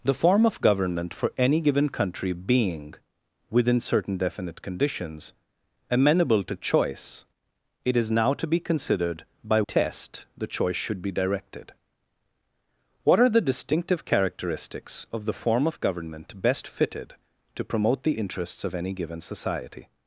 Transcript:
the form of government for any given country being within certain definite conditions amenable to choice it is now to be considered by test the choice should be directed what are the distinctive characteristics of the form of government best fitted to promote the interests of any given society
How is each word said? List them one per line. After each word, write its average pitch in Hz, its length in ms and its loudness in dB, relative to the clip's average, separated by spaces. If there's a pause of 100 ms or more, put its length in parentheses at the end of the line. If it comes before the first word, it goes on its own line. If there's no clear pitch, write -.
the 131 120 2
form 196 320 4
of - 140 -2
government 90 520 2
for - 240 -2
any 139 240 2
given 143 280 2
country 92 440 -2
being 90 640 0 (560)
within 120 280 4
certain 101 380 0
definite 90 460 -4
conditions 90 720 -4 (580)
amenable 135 540 4
to 104 100 -4
choice - 720 -2 (600)
it 127 100 0
is 113 140 2
now 113 240 4
to 143 140 -4
be 160 120 0
considered 90 680 -2 (180)
by 107 260 2
test - 560 -2 (120)
the 107 100 -6
choice 90 280 -2
should 98 260 -4
be 95 120 -4
directed 95 580 -4 (1300)
what 185 160 6
are 247 80 6
the 208 180 2
distinctive 165 580 0
characteristics - 1080 -2
of 107 120 -6
the 107 140 -2
form 120 260 2
of 160 140 -2
government 85 600 -4
best 120 260 0
fitted - 480 -4 (400)
to 123 80 -6
promote 113 400 0
the 151 160 0
interests 98 460 -4
of 90 100 -4
any 90 180 -4
given 82 280 -6
society 76 680 -6 (200)